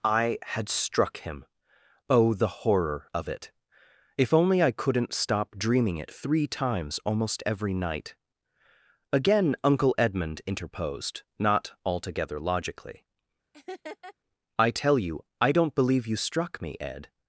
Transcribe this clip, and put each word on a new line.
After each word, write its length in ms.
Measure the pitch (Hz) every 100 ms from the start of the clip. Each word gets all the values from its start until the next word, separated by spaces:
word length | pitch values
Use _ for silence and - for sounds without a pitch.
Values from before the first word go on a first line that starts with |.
I 360 | 110 110 117 110
had 240 | - - 107
struck 480 | - - - 101 -
him! 280 | 85 73 - _ _ _ _ _ _
Oh, 240 | 127 113
the 140 | 104 104
horror 600 | - 117 98 80 76 -
of 140 | 85 78
it! 240 | - - _ _ _ _ _ _ -
If 160 | 127
only 300 | 160 180 185
I 80 | 151
couldn't 420 | - 143 123 120
stop 440 | - - 104 104 101
dreaming 400 | 110 127 113 82
it 140 | -
three 360 | - 131 156 147
times 520 | - 131 104 73 -
almost 380 | 104 107 110 -
every 280 | - 101 104
night!" 420 | 92 87 78 - - _ _ _ _ _ _ _ _ _
Again 460 | 139 156 214 175 -
uncle 320 | 139 139 135 -
Edmund 420 | 117 92 80 78 -
interposed 760 | 95 85 - 78 69 - - _ _
not 340 | 107 104 - -
altogether 540 | 95 90 - 85 78 76
logically: 680 | 82 90 85 - - - _ _ _ _ _ 302 330 370 311 - 370 _ _ _ _ -
"I 120 | 117
tell 280 | - 143 139
you, 260 | 87 78 _ _
I 100 | 127
don't 240 | 175 160 -
believe 320 | 127 131 113
you 80 | 110
struck 460 | - 160 175 -
me, 140 | 82 -
Ed! 300 | 71 65 - _